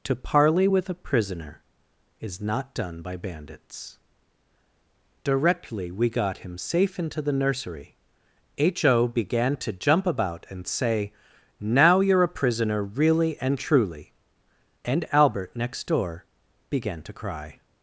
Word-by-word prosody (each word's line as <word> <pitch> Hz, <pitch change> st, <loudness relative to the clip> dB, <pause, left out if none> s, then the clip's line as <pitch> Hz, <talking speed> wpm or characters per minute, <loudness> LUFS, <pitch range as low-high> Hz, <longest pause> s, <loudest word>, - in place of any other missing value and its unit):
To 130 Hz, -, 0 dB
parley 150 Hz, +8 st, +4 dB
with 190 Hz, -1 st, +2 dB
a 180 Hz, -, -3 dB
prisoner 95 Hz, -, -3 dB, 0.6 s
is 105 Hz, -2 st, -8 dB
not 130 Hz, +6 st, -3 dB
done 85 Hz, -5 st, -6 dB
by 90 Hz, +2 st, -8 dB
bandits. 80 Hz, -4 st, -11 dB, 1.2 s
Directly 135 Hz, -, 0 dB
we 115 Hz, +6 st, +1 dB
got 100 Hz, -4 st, -2 dB
him 90 Hz, -1 st, -11 dB
safe 185 Hz, -, 0 dB
into 160 Hz, -2 st, -3 dB
the 145 Hz, -1 st, -1 dB
nursery, 135 Hz, -, -3 dB, 0.6 s
H. 170 Hz, +3 st, +1 dB
O. 120 Hz, -3 st, +5 dB
began 120 Hz, +4 st, -1 dB
to 110 Hz, -4 st, -5 dB
jump 150 Hz, -, +2 dB
about 95 Hz, -, -2 dB
and 90 Hz, -1 st, -11 dB
say, 110 Hz, -4 st, -1 dB, 0.5 s
'Now 145 Hz, -, +6 dB
you're 190 Hz, -2 st, +5 dB
a 175 Hz, -, +3 dB
prisoner 115 Hz, -8 st, 0 dB
really 160 Hz, +9 st, +2 dB
and 130 Hz, +1 st, 0 dB
truly!' 100 Hz, -, 0 dB, 0.7 s
And 155 Hz, +7 st, -1 dB
Albert 140 Hz, -11 st, +3 dB
next 120 Hz, +1 st, -5 dB
door 90 Hz, -, -2 dB, 0.4 s
began 105 Hz, -, -4 dB
to 105 Hz, -, -12 dB
cry. 80 Hz, -9 st, -9 dB
120 Hz, 135 wpm, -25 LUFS, 95-150 Hz, 1.2 s, Now